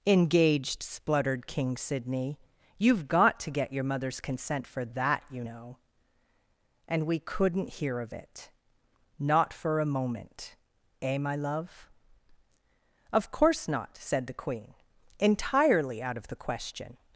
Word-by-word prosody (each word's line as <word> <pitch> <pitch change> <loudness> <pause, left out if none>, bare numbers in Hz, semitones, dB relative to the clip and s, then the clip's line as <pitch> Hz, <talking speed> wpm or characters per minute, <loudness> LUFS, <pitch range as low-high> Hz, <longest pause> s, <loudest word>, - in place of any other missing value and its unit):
"Engaged!" 165 -7 +5
spluttered 135 -4 -1
King 130 -4 -3
Sidney. 130 +1 -4 0.4
"You've 215 - +4
got 165 +7 +6
to 160 - -5
get 140 -2 -2
your 135 -1 -2
Mother's 135 -1 -3
consent 135 +1 -4
for 130 - -6
that, 130 +5 0
you 125 -3 -8
know. 120 +1 -12 1.1
And 160 -1 0
we 165 0 0
couldn't 190 +4 -1
hear 130 -5 -2
of 120 -2 -8
it. - - -14 0.7
Not 150 +3 +3
for 155 -2 -1
a 155 - +1
moment! 130 -6 -5 0.5
Eh, 130 +1 -1
my 145 0 -2
love?" 145 +4 -5 1.2
"Of - - +2
course 315 0 +4
not!" - - -4
said - - -2
the - - -9
Queen. - - -7 0.4
"Entirely 205 - +4
out 125 -1 -4
of 115 - -12
the - - -9
question!" - - -8
145 Hz, 135 wpm, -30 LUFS, 130-165 Hz, 1.2 s, got